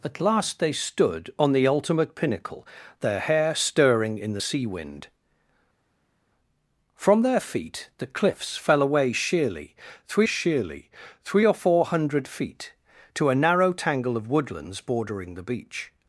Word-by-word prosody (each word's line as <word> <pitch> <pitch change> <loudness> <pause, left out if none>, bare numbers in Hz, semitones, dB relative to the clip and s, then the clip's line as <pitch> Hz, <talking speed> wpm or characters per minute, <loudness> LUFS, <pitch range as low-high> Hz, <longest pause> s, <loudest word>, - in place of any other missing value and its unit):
At 150 - -9
last 210 +3 +1
they 160 -3 +1
stood 80 - -1
on 150 -2 +3
the 135 -1 +4
ultimate 155 +3 0
pinnacle, - - -5 0.4
their - - -1
hair 155 0 +2
stirring 115 -9 +3
in 105 +1 -6
the 100 - -6
sea 130 +4 -2
wind. 75 -7 -11 1.9
From 205 +4 +4
their 255 0 +2
feet - - -8
the - - -7
cliffs - - -2
fell 150 -3 +3
away 140 -3 +2
sheerly 110 - -2 0.3
three 215 +2 +2
sheerly 115 - -2 0.3
three 205 +3 +3
or 210 - +5
four 170 -2 +3
hundred 150 -5 -1
feet - - -9 0.4
to 150 - +2
a 130 - +3
narrow 175 +6 +4
tangle 130 -8 -2
of 115 0 -6
woodlands 125 -10 -3
bordering 105 -7 -6
the 90 - -13
beach. 120 +3 -8
140 Hz, 145 wpm, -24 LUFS, 110-165 Hz, 1.9 s, or